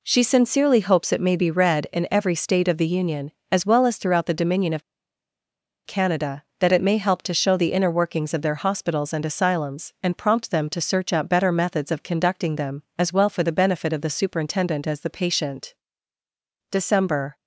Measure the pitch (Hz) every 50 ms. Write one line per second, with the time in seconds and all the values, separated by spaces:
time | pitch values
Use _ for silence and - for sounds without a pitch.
0 | _ - - 247 240 - - 254 247 - - 277 285 285 262 226 180 185 202 170
1 | - - - - 170 185 180 165 175 165 156 180 185 180 160 151 180 - - 175
2 | 170 - - 202 - 190 175 - - - 190 180 180 175 165 160 165 160 180 185
3 | 180 170 156 143 139 147 _ _ _ _ - 185 - 196 220 247 254 240 226 -
4 | - 185 180 170 170 - 165 160 170 170 180 190 190 165 160 151 _ _ _ _
5 | _ _ _ _ _ _ _ _ _ _ _ _ _ _ _ _ _ - - 196
6 | 190 185 165 147 151 143 139 143 _ _ _ _ 185 175 185 180 185 196 214 220
7 | 190 202 185 - _ - 175 - - 196 185 180 180 - - 190 196 175 165 175
8 | 170 - - 165 151 151 - 151 151 156 151 143 - 196 202 - - 170 156 147
9 | 147 143 - 156 151 156 - - 196 180 185 165 151 143 135 151 - - _ _
10 | - 180 175 - - 208 220 233 - - - 160 151 151 - 170 - - - 190
11 | 185 - 185 160 147 165 180 180 196 185 170 170 175 180 - 170 139 - 160 147
12 | _ - 175 165 175 175 185 _ - 160 151 147 143 135 139 143 _ _ _ -
13 | 180 165 165 190 202 208 - - 165 165 160 180 185 196 185 - - 165 160 147
14 | 143 151 - - 196 185 - 170 151 151 - 196 180 165 156 147 147 156 151 -
15 | - 165 - - 185 175 - - 156 139 135 131 - - _ _ _ _ _ _
16 | _ _ _ _ _ _ _ _ _ _ _ _ _ _ - 196 - - 214 196
17 | 196 175 160 143 135 143 - _ _